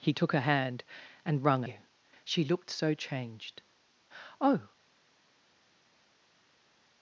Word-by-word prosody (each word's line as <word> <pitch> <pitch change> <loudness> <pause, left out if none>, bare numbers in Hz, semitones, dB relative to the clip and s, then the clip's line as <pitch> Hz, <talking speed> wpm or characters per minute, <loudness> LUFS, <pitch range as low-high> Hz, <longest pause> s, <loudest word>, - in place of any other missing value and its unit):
He 155 - +3
took 170 +4 0
her 155 - +4
hand, 130 -3 +2 0.4
and 150 -6 0
wrung 135 -4 +5
you. 125 - -12 0.4
She 175 - +1
looked 175 +4 -1
so 155 -1 +1
changed 125 -8 -8 0.8
oh! - - +3
145 Hz, 105 wpm, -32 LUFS, 130-160 Hz, 0.8 s, wrung